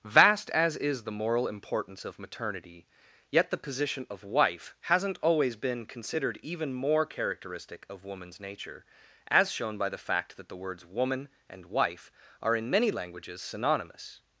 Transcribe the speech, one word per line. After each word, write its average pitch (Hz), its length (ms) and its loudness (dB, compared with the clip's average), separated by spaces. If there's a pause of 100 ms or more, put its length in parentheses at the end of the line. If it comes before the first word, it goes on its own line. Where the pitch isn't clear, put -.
Vast 175 460 8
as 160 280 4
is 135 260 0
the 107 80 -6
moral 113 360 2
importance 104 580 -4
of 95 120 -8
maternity, 90 720 -8 (420)
yet 160 220 2
the 180 60 -2
position 135 520 -4
of 98 140 -10
wife 101 580 0
hasn't 185 400 0
always 151 340 4
been 120 300 -4
considered 120 560 -4
even 156 320 -4
more 147 320 2
characteristic 92 840 -6
of 95 160 -12
woman's 92 360 -10
nature; 98 440 -10 (440)
as 180 240 4
shown 110 260 -4
by 98 120 0
the 95 100 -6
fact - 380 -2
that 92 120 -16
the 95 80 -10
words 90 300 -8
woman 131 420 -2 (180)
and 92 200 -14
wife 92 440 -2 (300)
are 117 140 2
in 113 120 -2
many 214 220 4
languages 90 540 -8
synonymous. 113 800 -2 (180)